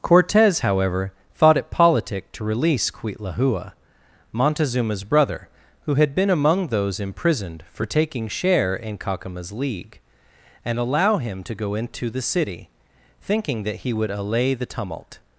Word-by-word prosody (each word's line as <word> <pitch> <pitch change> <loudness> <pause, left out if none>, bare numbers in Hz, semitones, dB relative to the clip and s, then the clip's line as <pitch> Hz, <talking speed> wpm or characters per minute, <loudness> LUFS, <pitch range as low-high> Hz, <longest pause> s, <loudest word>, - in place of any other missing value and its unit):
Cortez, 180 +2 +6
however, 95 0 0 0.3
thought 155 -1 +8
it - - -4
politic 155 - +2
to 110 - -8
release 120 +4 +1
Cuitlahua, 110 +4 -3 0.6
Montezuma's 125 -6 0
brother, 150 +7 +1 0.3
who 145 - 0
had 145 -1 +3
been 195 +1 +2
among 165 +2 +3
those 100 -4 -1
imprisoned 95 - -2
for 110 - -4
taking 135 -2 -1
share 105 - +1
in 110 -1 -8
Cacama's 90 -1 -6
league; 120 -4 -6 0.7
and 120 0 -2
allow 150 - +2
him 100 -7 -6
to 115 - -7
go 105 -1 -4
into 120 +1 -4
the 130 +2 -5
city, 125 - -2 0.5
thinking 155 - -2
that 105 0 -4
he 125 -3 -4
would 110 -1 -1
allay 115 +6 0
the 125 -1 -5
tumult. - - -9
120 Hz, 145 wpm, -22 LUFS, 100-150 Hz, 0.7 s, thought